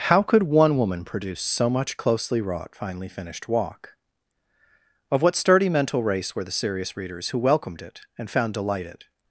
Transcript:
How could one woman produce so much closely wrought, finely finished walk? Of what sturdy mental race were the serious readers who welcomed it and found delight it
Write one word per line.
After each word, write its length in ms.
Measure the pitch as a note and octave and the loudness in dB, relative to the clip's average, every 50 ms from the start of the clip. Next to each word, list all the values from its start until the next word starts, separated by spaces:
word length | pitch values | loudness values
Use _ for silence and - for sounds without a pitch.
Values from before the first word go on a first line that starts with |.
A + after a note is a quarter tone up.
| - | 4
How 180 | - E3+ F#3+ G3+ | 4 4 4 4
could 200 | - - A3 G3+ | 4 4 4 4
one 340 | D3 D3 D#3 D#3 D#3 D3 | 4 6 6 6 6 4
woman 280 | C3 A#2+ G2 F2+ F2 F2 | 2 2 0 0 -4 -6
produce 340 | - - G#2 F#2+ F#2+ F2+ - | -6 -6 -6 -6 -6 -8 -6
so 300 | - - - - A#2+ A#2+ | -6 -6 -2 0 0 0
much 260 | B2+ C3 C3+ - - | 2 0 -2 -4 -8
closely 460 | - - B2+ A2+ A2+ - - B2 A#2 | -2 0 0 0 0 0 -2 -2 -2
wrought, 320 | G#2 F#2+ F2 E2 E2 - _ | -2 -2 -4 -6 -8 -12 _
finely 320 | - G#2+ G2 F2+ F2+ F#2+ | -10 -8 -8 -8 -8 -10
finished 400 | F#2 - - F2+ E2+ E2 - - | -10 -10 -10 -10 -10 -12 -12 -6
walk? 440 | - A2+ A#2 G2+ D#2 - _ - - _ _ _ _ _ _ _ _ _ _ _ _ _ _ _ _ _ _ _ _ _ _ _ _ | -2 -2 0 -2 -2 -8 _ -20 -20 _ _ _ _ _ _ _ _ _ _ _ _ _ _ _ _ _ _ _ _ _ _ _ _
Of 100 | D3 C#3 | 0 4
what 140 | D3+ F3 F3 | 4 4 2
sturdy 340 | - - - F#3 F#3+ G3 F#3 | 2 6 6 6 6 6 4
mental 340 | E3 D3 C3+ - - B2+ A2+ | 2 2 0 0 -2 0 0
race 320 | G#2+ G2 F#2+ F2+ - - | 0 0 0 -2 -4 -6
were 80 | - F#2+ | -6 -6
the 80 | F2+ | -6
serious 460 | - - - G#2 G2 F#2+ F#2 - - | -6 -4 -2 -2 -2 -4 -6 -6 -8
readers 320 | G#2 F#2+ F2+ F2+ F2+ F2+ - | -8 -8 -8 -10 -10 -8 -6
who 80 | - | -4
welcomed 460 | B2 A#2 B2+ D3 D#3 - - E2+ E2+ - | 0 2 2 2 2 0 -8 -12 -12 -14
it 180 | F2 _ - - _ _ | -16 _ -20 -20 _ _
and 120 | - A2+ G#2+ | -12 -10 -2
found 260 | - C3+ A#2 A2+ G#2 | 0 0 0 0 -2
delight 320 | A2 G2+ G2+ G2+ F#2+ F2 | -4 -2 -2 -2 -4 -6
it 180 | E2+ E2+ _ - _ _ _ _ _ | -10 -14 _ -20 _ _ _ _ _